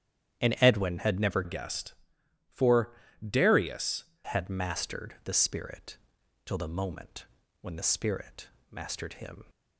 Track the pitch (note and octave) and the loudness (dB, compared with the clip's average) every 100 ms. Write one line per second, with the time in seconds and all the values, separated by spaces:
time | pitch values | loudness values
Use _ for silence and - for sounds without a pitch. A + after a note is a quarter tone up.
0 | _ _ _ _ A#2 - B2+ G#2+ F#2 F2 | _ _ _ _ 0 8 6 8 0 0
1 | A2 F#2+ G#2 F#2+ E2+ D#2 - - - - | 0 2 2 0 -2 -6 -6 -8 -10 -18
2 | _ _ _ _ _ - B2+ A#2+ A2+ - | _ _ _ _ _ 2 6 6 4 -8
3 | - _ G#2 B2 F#3+ F3+ E2 A#1 - - | -20 _ -2 2 6 4 2 -4 -6 -8
4 | - _ - F#2 F2+ F#2+ F2+ E2 - - | -12 _ -4 -4 -2 -4 -2 -4 -6 -8
5 | - - - - - F2 - - - - | -10 -10 -4 0 0 -2 -8 -12 -18 -20
6 | _ _ _ _ - F#2 D#2+ F2 G2 - | _ _ _ _ -6 -4 -4 -4 -4 -6
7 | - - - _ _ _ F#2 D#2+ - - | -12 -16 -18 _ _ _ -10 -4 -2 0
8 | A2 F#2+ - - - _ _ - D#2 - | -2 -2 -8 -18 -20 _ _ -12 -10 -8
9 | E2 - - - - _ _ | -10 -10 -14 -14 -18 _ _